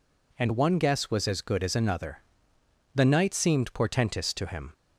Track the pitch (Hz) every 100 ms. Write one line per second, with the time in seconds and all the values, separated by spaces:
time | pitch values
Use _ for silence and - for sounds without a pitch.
0 | _ _ _ - 120 113 151 180 147 139
1 | - 107 107 95 - 98 110 120 113 85
2 | 78 - _ _ _ _ _ _ _ 135
3 | 131 147 196 - 175 147 117 - 113 -
4 | 110 - - - 90 82 69 - _